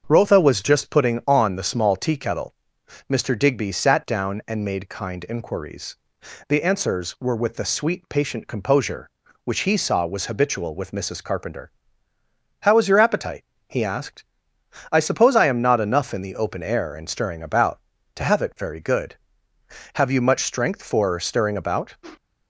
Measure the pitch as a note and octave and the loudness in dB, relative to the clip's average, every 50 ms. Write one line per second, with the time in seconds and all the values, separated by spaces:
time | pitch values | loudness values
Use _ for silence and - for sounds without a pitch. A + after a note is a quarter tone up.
0 | - - D3+ F3 G3+ - G3+ G3 E3 C#3+ B2+ - - - C#3+ C#3+ - _ - D3+ | 2 6 4 6 6 8 6 8 8 6 4 4 2 2 2 2 2 _ 2 2
1 | B2+ A#2+ A#2 A#2 _ - C#3 C3 A2+ G2+ F#2 F#2 F#2 - - A#2 A2 G#2 F#2+ - | 2 2 0 0 _ 2 2 4 2 2 0 -2 -4 -4 -2 2 2 2 2 0
2 | - D#3 D#3+ C3+ - A2 F2 D#2+ C2+ B1+ _ _ _ _ _ _ _ _ - - | 0 -4 -4 -2 -4 -4 -4 -4 -6 -10 _ _ _ _ _ _ _ _ -20 -20
3 | _ _ C#3 B2 - - B2+ G#2+ C#3 C#3+ B2+ G#2 G#2+ G2 F#2+ - - C3+ C3+ D#3 | _ _ -4 -2 0 -2 0 2 2 2 2 0 -6 -4 -4 0 2 2 2 2
4 | - - A#2 G2+ G2 G2 G2 G#2+ - - A2+ G#2+ G#2 G2+ G2 G2 G2 _ - - | 0 -4 -4 -2 -2 -4 -6 -6 -6 -6 -6 -4 -2 -2 -4 -4 -6 _ -10 -10
5 | G#2+ F#2 F2+ F2+ F2+ - A#2 A#2 G#2+ - G#2+ F2 D2+ D2+ D#2+ - - - - _ | -8 -8 -8 -10 -8 -8 -8 -10 -6 -6 -8 -8 -8 -10 -12 -14 -14 -16 -16 _
6 | _ _ _ _ - - - - - _ D3 D3 D#3+ F3 G3 - - A#2 G2 F2+ | _ _ _ _ -20 -20 -20 -20 -4 _ -2 0 2 0 -2 0 0 -2 -2 -2
7 | F2 - - _ B2+ B2 A#2+ A2 A#2 A2+ - - G#2 - - - C#3+ D#3 F3+ E3+ | -4 -8 -10 _ -4 -4 -2 -2 -2 -4 -4 -6 -6 -6 -4 -4 -2 -4 -4 -4
8 | _ _ - D3 D3 - - - - - - G#2 - - C#3 C#3+ A#2 - E2 - | _ _ -2 -2 -2 -2 -6 -10 -8 -8 -10 -8 0 2 2 2 2 0 -6 -10
9 | - _ _ _ _ _ _ _ _ B2+ A2+ - - F#3+ G#3+ G3 - - G#2+ F2+ | -12 _ _ _ _ _ _ _ _ -4 -4 -2 0 0 0 0 0 0 0 0
10 | E2+ E2+ F#2+ G2 - - A2 G2+ C#3+ - - G2+ F2 D#2+ D#2 F2 F#2+ - - G2+ | 0 -2 -4 -6 -6 -6 0 0 0 0 0 -6 -6 -6 -6 -6 -8 -6 -6 -6
11 | F#2+ - F2+ - - - G2+ F#2 - F2 D2+ C2+ C#2 - _ _ _ _ _ _ | -6 -6 -10 -10 -4 -4 -4 -4 -4 -8 -10 -10 -14 -16 _ _ _ _ _ _
12 | _ _ _ _ _ _ _ _ _ _ _ _ - G3 A3 A3+ G3+ F#3+ G3 G#3 | _ _ _ _ _ _ _ _ _ _ _ _ 2 4 4 4 4 4 4 4
13 | A3 A#3 - E3 - F2 D2 - _ _ _ _ _ _ - C3 A2 G2 G2 B2 | 4 4 2 -4 -4 -8 -10 -10 _ _ _ _ _ _ -2 -2 -2 -2 -4 -6
14 | C#3+ - _ - _ _ _ _ _ _ _ _ _ _ _ - - - - D#3+ | -8 -10 _ -20 _ _ _ _ _ _ _ _ _ _ _ -20 -8 2 2 2
15 | D#3 - F3 - A#3 C4 B3+ A3+ F3+ C#3+ B2 A#2+ A#2+ B2 B2 A2 G#2+ G#2 A#2+ C#3+ | 2 2 4 6 6 6 6 4 4 4 2 2 4 4 4 4 2 2 2 0
16 | C3+ - - F#2+ F#2+ F#2+ F#2 A#2 A2 G#2 - F2+ E2 F2+ A#2 A#2 F2+ D#2 C2 D2+ | 0 0 -6 -6 -6 -8 -2 -2 -4 -2 -2 -8 -4 -2 -2 -2 -2 -4 -8 -10
17 | D#2+ - - - A#2 F#2+ E2+ D#2+ E2 D#2+ G#2+ A#2 A#2 E2+ - _ _ _ _ _ | -10 -12 -6 -4 -4 -4 -4 -8 -8 -2 2 2 2 2 0 _ _ _ _ _
18 | _ _ _ - C#3 D3 G#3 F3 A#2+ - - - G2+ E2+ D#2 D#2+ E2 - B2+ G#2+ | _ _ _ -6 0 0 0 0 0 -4 -4 -6 -8 -8 -8 -6 -2 -2 -2 -2
19 | D#2 - - _ _ _ _ _ _ _ _ _ _ _ - - - - _ - | -2 -8 -14 _ _ _ _ _ _ _ _ _ _ _ -20 -20 -20 -10 _ -2
20 | C#3+ B2 C3+ C3 B2 B2+ C3 - - - - - A#2+ D#3 G3+ - - - - A2 | 0 2 2 2 2 2 2 2 -2 -6 -2 -2 -2 -2 -2 -6 -6 -2 0 2
21 | G#2 F#2+ F2 E2+ - - - B2 A2 G#2 G#2 G2 E2 F2+ F2 A#2 G3+ - - _ | 2 2 0 -2 -4 -2 0 0 0 0 -2 -2 -2 -2 -2 -2 -4 -6 -14 _
22 | - - - _ _ _ _ _ _ | -20 -20 -20 _ _ _ _ _ _